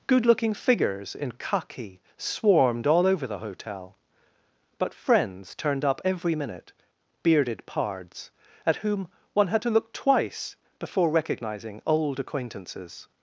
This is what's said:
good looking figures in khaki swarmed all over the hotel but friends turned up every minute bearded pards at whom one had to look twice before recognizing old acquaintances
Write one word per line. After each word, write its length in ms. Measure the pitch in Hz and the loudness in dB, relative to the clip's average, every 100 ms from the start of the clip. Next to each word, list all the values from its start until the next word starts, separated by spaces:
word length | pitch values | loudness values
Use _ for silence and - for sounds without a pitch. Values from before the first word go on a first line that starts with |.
| - | 4
good 180 | 254 | 4
looking 280 | 233 233 220 | 6 4 2
figures 600 | 208 - 233 117 98 98 | 0 2 2 2 -2 -8
in 180 | - 135 | -6 -6
khaki 680 | - - 185 - - 107 92 _ _ | -6 -4 -4 -4 -12 -12 -14 _ _
swarmed 720 | - - 214 175 131 120 120 | -10 0 4 6 6 2 2
all 180 | 170 185 | 4 4
over 200 | 185 127 | 2 -2
the 100 | 98 | -6
hotel 580 | 107 92 113 98 92 _ _ _ _ _ _ _ _ _ | -8 -8 -8 -10 -10 _ _ _ _ _ _ _ _ _
but 160 | 185 | -6
friends 640 | - - 220 110 92 98 | -4 2 2 2 -6 -14
turned 300 | - 151 139 | -4 -2 0
up 160 | 139 131 | 0 0
every 320 | 190 185 175 | -2 -2 -2
minute 380 | 151 135 90 - _ _ _ _ _ | -2 -4 -8 -14 _ _ _ _ _
bearded 440 | 170 156 123 104 - | 2 4 2 -4 -6
pards 640 | 156 110 95 90 - - _ _ _ | -4 -2 -4 -10 -16 -18 _ _ _
at 120 | - 156 | -2 0
whom 320 | 214 202 180 _ _ | -2 -2 -6 _ _
one 160 | - 190 | 0 2
had 120 | 208 | 0
to 80 | 240 | 2
look 220 | 220 - | 0 0
twice 640 | - 269 247 110 - - - _ _ | -4 2 2 0 -6 -14 -14 _ _
before 320 | 156 - 165 | -4 0 2
recognizing 720 | 160 156 123 113 107 110 107 | 2 0 -4 -4 -6 -8 -6
old 340 | - 156 151 135 | 0 0 0 -4
acquaintances 920 | 131 139 123 104 90 98 87 - - _ | -4 -6 -6 -8 -10 -12 -12 -14 -20 _